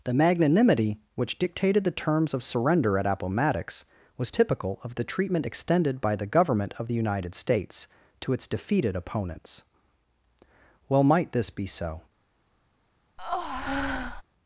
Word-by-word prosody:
The 125 - -3
magnanimity 160 - +5 0.2
which 125 -3 -2
dictated 190 +3 +2
the 180 - +1
terms 155 -1 0
of 130 -2 -2
surrender 125 - +2
at 100 - -1
Appomattox 95 -1 -1 0.3
was 125 -1 -1
typical 105 - +1
of 120 -1 -10
the 120 - -3
treatment 185 -5 -1
extended 150 -6 +1
by 105 0 +1
the 105 - -5
Government 105 - +2
of 115 +1 -6
the 120 - -2
United 100 -6 -2
States - - -1 0.3
to 130 - -3
its 125 - 0
defeated 185 - -1
opponents. 90 -1 -6 1.3
Well 140 0 +5
might 155 +4 +4
this 115 -5 +1
be 100 0 -7
so. 85 -3 -5
125 Hz, 135 wpm, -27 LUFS, 100-165 Hz, 1.3 s, magnanimity